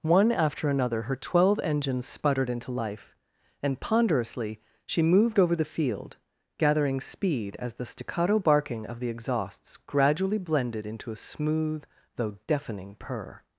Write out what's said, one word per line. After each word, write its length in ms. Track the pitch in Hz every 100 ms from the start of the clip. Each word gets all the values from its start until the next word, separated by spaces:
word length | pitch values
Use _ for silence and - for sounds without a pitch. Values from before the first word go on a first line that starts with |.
One 300 | 156 180 220
after 360 | 226 156 - 147
another 360 | 139 123 113
her 120 | 110
twelve 440 | 131 - 175 185 208
engines 480 | - 147 135 127 123
sputtered 420 | - 147 135 123
into 220 | 120 123
life, 440 | 123 113 104 - _ _ _ _ _
and 180 | 143 131
ponderously 800 | - 220 233 143 113 - 107 110 _ _ -
she 160 | -
moved 340 | 160 185 233 214
over 180 | 175
the 100 | 165
field, 520 | 156 - 139 101 95 - _ _ _ -
gathering 420 | 151 151 143 135
speed 560 | - - 190 131 101 -
as 160 | 123
the 100 | -
staccato 540 | 123 - - - 175 214
barking 480 | 170 147 143 113 110
of 160 | 117
the 80 | 123
exhausts 680 | 117 117 120 92 - - -
gradually 640 | - 143 139 156 190 208
blended 480 | 170 151 123 110 107
into 260 | 110 -
a 60 | 107
smooth 680 | - - 151 160 156 156 - _ _ -
though 220 | 110 101 -
deafening 480 | 147 - 101 95 101
purr. 460 | - 120 98 - _